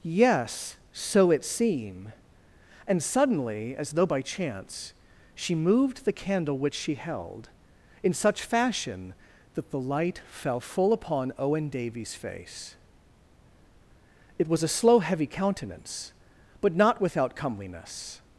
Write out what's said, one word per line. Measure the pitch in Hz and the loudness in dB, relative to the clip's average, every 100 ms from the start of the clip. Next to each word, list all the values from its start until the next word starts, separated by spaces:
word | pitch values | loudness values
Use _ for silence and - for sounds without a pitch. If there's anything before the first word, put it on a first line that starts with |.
"Yes, | 165 175 247 175 113 - - - - | -2 4 6 6 0 -8 -12 -14 -18
so | - - 202 185 | -10 2 6 6
it | 151 | 6
seem," | - - 233 147 107 92 101 - _ _ - - - - - | 2 0 2 2 -4 -12 -16 -18 _ _ -20 -20 -20 -16 0
and | 180 | 0
suddenly, | - 254 277 180 120 107 113 | 2 2 4 2 0 -4 -6
as | 139 151 | -6 -4
though | 156 | 0
by | 180 139 | 2 0
chance, | - - 165 98 - - - _ _ - - | -4 -4 -4 -6 -12 -14 -16 _ _ -20 -20
she | - - | -10 -2
moved | 165 165 233 269 240 | 0 4 4 4 0
the | - | -4
candle | 196 185 196 147 135 | -4 -2 -2 0 0
which | 143 | -2
she | - - | -2 -6
held, | 143 165 123 85 101 - - _ - _ - | -6 -6 -8 -8 -12 -16 -20 _ -20 _ -2
in | 190 | -2
such | - 208 202 | 2 2 0
fashion | - 233 254 - - 92 92 - - - _ | -2 0 0 -2 -6 -8 -12 -14 -20 -20 _
that | - - | -10 -6
the | 139 | -6
light | 131 143 170 - - | -2 0 -2 -4 -16
fell | - 143 123 | -8 -4 -4
full | - - 190 | -4 2 2
upon | 226 - 147 131 - | 2 0 -2 -2 -2
Owen | 135 156 151 | -2 0 -2
Davies' | 131 120 117 107 | -4 -6 -6 -10
face. | - 98 92 - - - - - - _ _ _ - - _ - - _ - _ _ - - | -10 -10 -10 -14 -16 -16 -20 -20 -20 _ _ _ -20 -20 _ -20 -20 _ -20 _ _ -18 -2
It | 160 | 0
was | 160 | 2
a | 160 | 2
slow | - 226 240 | 4 8 8
heavy | 160 175 143 | 6 0 -2
countenance, | - 196 190 104 78 - - - _ _ - - - | 0 -2 -2 -8 -12 -12 -14 -14 _ _ -20 -20 0
but | 202 | 0
not | 170 214 - | 6 4 4
without | 185 165 131 - | 0 2 0 0
comeliness. | 147 104 95 87 - - - - - | -6 -6 -10 -12 -14 -14 -14 -16 -20